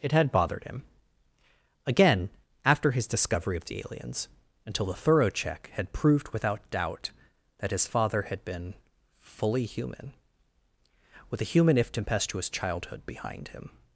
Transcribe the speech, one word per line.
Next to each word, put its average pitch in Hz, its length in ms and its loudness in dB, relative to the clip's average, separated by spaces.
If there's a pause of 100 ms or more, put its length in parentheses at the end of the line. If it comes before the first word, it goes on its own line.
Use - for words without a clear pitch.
It 139 100 -2
had 151 200 6
bothered 85 340 2
him - 180 -10 (1000)
again, 120 440 4 (340)
after 143 280 4
his 120 160 -2
discovery 90 500 -2
of 82 80 -8
the 98 200 -10
aliens, 120 420 -10 (380)
until 104 200 -4
the 92 80 -4
thorough 151 360 4
check - 440 -6
had - 200 -6
proved 147 360 4
without 107 400 -4
doubt 85 420 -4 (480)
that 98 120 -4
his 98 160 -2
father 110 360 0
had - 220 -8
been 90 300 -8 (440)
fully 113 460 -2
human, - 480 -10 (1160)
with - 120 -4
a 113 40 2
human, 165 320 6
if 120 140 2
tempestuous, - 580 -2
childhood - 560 -6
behind - 440 -10
him. - 220 -14 (240)